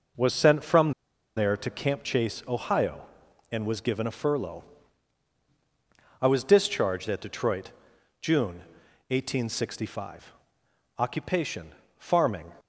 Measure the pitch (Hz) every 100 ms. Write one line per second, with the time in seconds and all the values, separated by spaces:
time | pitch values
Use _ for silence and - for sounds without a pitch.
0 | _ - 127 - 156 151 - 170 156 127
1 | _ _ _ - 101 101 - - 143 143
2 | - 131 117 - - 120 - 190 98 71
3 | - - _ _ _ 113 107 110 - 104
4 | 113 - 147 147 90 82 - - _ _
5 | _ _ _ _ _ _ _ _ _ _
6 | _ _ 131 135 - 202 - - 104 92
7 | 107 98 104 - 120 95 95 - _ _
8 | _ _ - 156 104 87 - - _ _
9 | _ 131 - 131 113 - 113 - 107 -
10 | 98 - - - _ _ _ _ _ -
11 | 123 156 - 180 151 95 80 - _ _
12 | - 175 143 98 82 -